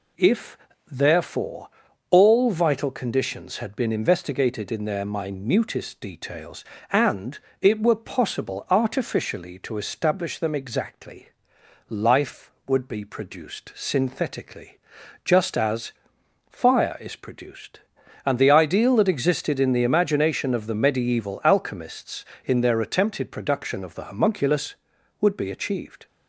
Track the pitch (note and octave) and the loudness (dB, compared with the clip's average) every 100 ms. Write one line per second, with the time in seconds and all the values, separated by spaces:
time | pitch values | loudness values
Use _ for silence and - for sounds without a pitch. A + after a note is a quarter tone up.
0 | _ - F#3+ A#3+ - - _ _ _ B2+ | _ 2 4 4 -6 -20 _ _ _ 2
1 | C#3+ F3 - B2+ F2+ D#2+ - _ _ _ | 4 4 2 -4 -4 -8 -14 _ _ _
2 | _ F3 G#3 A#3 B3+ E3 E3 C#3 C#3+ - | _ 8 8 6 2 2 2 2 -2 -4
3 | B2 B2+ A#2+ - - - G#2+ G#2 A#2 G#2+ | 0 0 -2 -8 -12 -10 -8 -2 -2 0
4 | A2+ F3+ - C3+ B2+ A#2 G#2 A2 G#2 G2+ | 2 2 0 0 0 -2 -6 -4 -2 -2
5 | G2+ G#2 G2 F#2+ G#2 G3 A3 - - - | -2 -4 -6 -6 0 0 0 -4 -8 -12
6 | G2+ F2 - E2+ D#2 - - - - G3+ | -12 -12 -12 -12 -12 -16 -18 -20 -4 0
7 | A3+ G2+ G2+ - _ _ F#3+ G#3+ A3 A3+ | 0 0 -8 -10 _ _ 2 4 2 0
8 | - - A#3 - A2+ G2 - F#3+ A#3 - | -2 -2 0 -2 -6 -8 2 2 2 -2
9 | - F3 - G2+ F2 F2+ - G#2+ - - | -2 -2 -2 -8 -10 -12 -6 -6 -6 0
10 | D#3 D3+ E3+ - D#3+ D3 C3+ A2+ F#2+ _ | 0 0 -6 -4 -4 -4 -4 -6 -6 _
11 | - - - _ _ _ _ _ _ G#2+ | -18 -18 -20 _ _ _ _ _ _ 0
12 | A2 C3+ C#3+ - - _ - C3 B2+ A2 | 4 4 2 -8 -20 _ -2 -2 0 -8
13 | G#2 - G2 F#2 D2+ - - - - C#3 | -8 -12 -12 -12 -14 -14 -16 -12 -2 -2
14 | C3 - D#3+ - - - - _ _ - | -2 -2 -6 -6 -14 -18 -18 _ _ -20
15 | - - - F#3 - - A2 A2+ - _ | -20 -12 2 2 4 -2 0 -2 -6 _
16 | _ _ _ _ _ - B3 C4 G#2+ D2+ | _ _ _ _ _ 2 4 4 0 -2
17 | G#2+ - - - D#2+ - - - _ _ | -12 -12 -14 -14 -16 -16 -20 -20 _ _
18 | _ - - A#2+ C#3 D3+ D#3 F#3+ A#3+ A#3+ | _ -6 -4 4 6 6 6 2 4 4
19 | F#3+ D3 C#3+ F3 - C3+ C3 B2 A#2+ D#3 | 2 0 0 0 -2 0 2 2 2 2
20 | E3 D3 D#3 - C3+ A#2+ G#2+ G#2+ C3+ C3 | 2 2 0 0 -2 -2 -2 0 2 2
21 | B2 A#2+ G2+ G2+ D#3 F#3+ - F#2+ D#2+ - | 0 0 -2 0 2 2 0 -10 -12 -14
22 | - - - - - B2 A#2+ A2+ G#2 - | -14 -14 -14 -12 0 2 2 2 0 0
23 | G#3 - C3 - G2 C#3+ - G2 F#2 - | 0 -2 -8 -6 -4 -4 -4 -8 -8 -10
24 | - G2 F3+ - C#3 D3 - - _ _ | -10 0 0 2 0 0 -2 -14 _ _
25 | _ _ G#3 G#3 G2+ - - G3 - - | _ _ 0 0 -6 -6 -6 -6 -6 -18
26 | - _ | -20 _